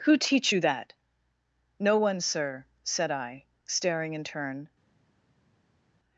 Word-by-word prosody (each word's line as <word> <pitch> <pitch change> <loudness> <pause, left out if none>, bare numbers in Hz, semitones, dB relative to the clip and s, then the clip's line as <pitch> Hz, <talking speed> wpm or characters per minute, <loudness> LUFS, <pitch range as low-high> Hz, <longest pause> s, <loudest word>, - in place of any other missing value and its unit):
"Who 305 0 +8
teach 270 -4 +4
you 190 -4 +3
that?" - - 0 0.8
"No 205 +1 +4
one, 200 -4 +1
sir," 140 -6 -1 0.2
said 165 -3 0
I, 135 0 -7 0.2
staring 160 -3 -1
in 155 0 -7
turn. 145 0 -7
160 Hz, 115 wpm, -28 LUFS, 140-200 Hz, 0.8 s, Who